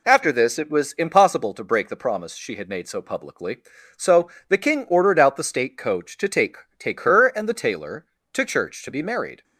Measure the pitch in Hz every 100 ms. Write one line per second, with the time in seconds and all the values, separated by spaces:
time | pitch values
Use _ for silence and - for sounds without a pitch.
0 | - 262 160 120 117 - 151 151 143 -
1 | 165 190 190 - 110 95 101 110 95 -
2 | 127 101 85 - - 104 92 95 87 101
3 | - 95 - _ 87 120 _ - - _
4 | - 175 175 - _ 190 294 302 247 175
5 | 190 170 139 - - 131 127 - 120 92
6 | - - - - 104 - _ _ 120 -
7 | - 240 254 214 214 233 120 87 76 151
8 | _ _ _ - 269 131 95 - - 143
9 | 175 233 85 - _